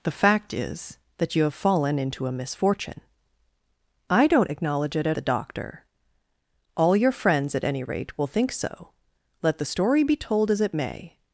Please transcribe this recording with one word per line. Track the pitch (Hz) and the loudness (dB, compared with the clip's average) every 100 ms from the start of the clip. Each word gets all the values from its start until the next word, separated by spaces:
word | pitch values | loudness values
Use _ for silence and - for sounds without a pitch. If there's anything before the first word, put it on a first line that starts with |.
"The | - | -6
fact | - 202 208 - | 2 2 2 -2
is | - 82 160 - - _ - | -6 -6 -8 -14 -20 _ -6
that | 165 | -2
you | 165 | 0
have | 151 | 0
fallen | - 196 185 143 147 | 0 0 2 0 -2
into | 135 131 | -4 -4
a | 131 | -6
misfortune." | 127 127 - 196 202 - - _ _ _ _ _ _ _ _ _ _ _ | -6 -8 0 0 0 -6 -12 _ _ _ _ _ _ _ _ _ _ _
"I | 185 302 | 2 4
don't | 320 196 | 4 2
acknowledge | 147 160 143 147 | -2 -2 -2 -2
it | 156 | -2
at | 151 | -2
the | 156 | -2
Doctor. | 135 120 - - - - _ _ _ _ _ _ _ _ _ - | 0 -2 -4 -10 -10 -14 _ _ _ _ _ _ _ _ _ 0
"All | 165 202 | 4 4
your | 254 | 2
friends | 254 202 147 143 - | 2 2 2 0 -2
at | |
any | - 139 | -2 -2
rate | 127 82 - - | -4 -6 -6 -4
will | 143 | -2
think | 214 254 | 0 -2
so, | - - - - _ _ _ _ _ | -2 -6 -8 -20 _ _ _ _ _
let | 165 156 | -2 0
the | 143 | -4
story | - 196 294 | 0 2 2
be | 285 294 | 2 0
told | - 214 214 | 0 0 2
as | 208 | 2
it | 214 | 0
may. | 156 127 60 165 _ _ | -2 -4 -8 -14 _ _